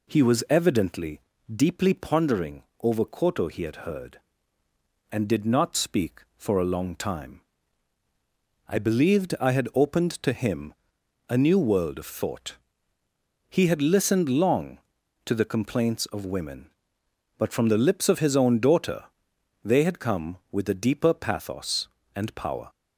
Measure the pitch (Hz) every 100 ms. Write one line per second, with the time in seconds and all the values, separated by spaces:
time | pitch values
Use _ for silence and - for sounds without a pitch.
0 | _ 156 120 117 - 156 170 123 95 -
1 | 82 76 _ _ - 107 160 175 185 180
2 | - 156 160 107 78 71 _ _ 117 113
3 | 104 - 175 170 82 - 80 - - 71
4 | 64 - _ _ _ _ _ _ _ _
5 | _ 107 104 113 107 127 170 - - 107
6 | 80 - _ _ - 98 90 90 92 85
7 | 110 85 67 71 _ _ _ _ _ _
8 | _ _ _ _ _ _ - - 104 117
9 | 165 202 180 - 131 131 123 127 147 170
10 | 175 - - 120 117 76 73 _ _ _
11 | _ _ - 127 147 196 127 95 82 71
12 | - - 85 60 - - _ _ _ _
13 | _ _ _ _ _ - 175 165 143 190
14 | - 190 156 127 185 123 71 65 _ _
15 | _ _ - 113 107 113 101 127 117 113
16 | - 104 95 95 76 65 65 _ _ _
17 | _ _ _ _ 110 - 113 107 139 202
18 | - 175 156 135 127 120 123 165 - -
19 | - _ _ _ _ _ 101 131 165 175
20 | 120 92 80 90 _ 101 98 95 117 147
21 | 165 165 - 90 - 67 - - - _
22 | _ 101 104 - 82 64 57 _ _